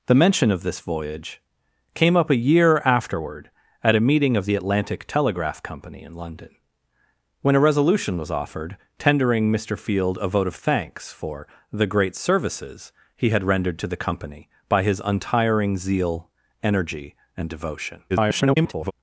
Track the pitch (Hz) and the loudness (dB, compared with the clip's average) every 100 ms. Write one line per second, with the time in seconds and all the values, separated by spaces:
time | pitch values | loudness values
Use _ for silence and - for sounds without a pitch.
0 | - 127 180 190 113 90 90 80 - 80 | 4 6 6 4 2 2 -2 -6 -6 -6
1 | 76 78 - - _ _ _ _ _ - | -4 -8 -12 -18 _ _ _ _ _ 0
2 | 165 175 160 127 123 170 170 156 135 123 | 4 4 2 2 4 6 6 4 4 2
3 | - 87 76 76 - _ _ _ 113 110 | 0 -6 -6 -12 -18 _ _ _ 2 4
4 | 120 151 139 113 92 101 92 101 98 90 | 4 2 2 2 2 0 2 0 0 -6
5 | - 151 135 87 78 - - 73 82 78 | -4 0 0 -2 -6 -6 -12 -12 -14 -16
6 | 76 85 85 82 85 _ _ _ _ _ | -16 -12 -12 -12 -18 _ _ _ _ _
7 | _ _ _ _ 139 139 147 147 147 202 | _ _ _ _ 2 4 4 4 2 2
8 | - 87 78 76 73 80 80 92 _ _ | 0 -4 -4 -6 -6 -8 -10 -12 _ _
9 | 151 147 127 113 110 107 - 101 - 98 | 2 2 2 2 2 0 -2 -8 -2 0
10 | 92 92 95 101 92 - - 131 82 - | 0 -2 0 0 0 -2 -2 -2 -4 -14
11 | - - 80 73 76 _ _ 104 104 104 | -18 -10 -10 -10 -14 _ _ -2 0 2
12 | 95 - - 190 107 - 71 101 - _ | 0 -2 -2 0 -2 -6 -14 -16 -20 _
13 | _ _ 117 107 95 95 92 82 90 90 | _ _ 0 0 2 0 0 -4 -6 -4
14 | - 80 78 73 - _ _ 101 98 92 | -4 -6 -8 -14 -20 _ _ 2 2 -2
15 | 101 101 - 120 113 110 101 95 95 95 | -2 -2 0 0 2 0 0 -2 -2 0
16 | 87 82 - _ _ _ 107 101 85 80 | 0 -4 -10 _ _ _ -2 0 -2 -8
17 | 71 _ _ - 80 80 82 73 - 85 | -12 _ _ -10 -8 -6 -8 -8 -12 -14
18 | _ 98 107 - 135 139 160 87 76 - | _ 2 2 2 2 2 0 -4 -8 -8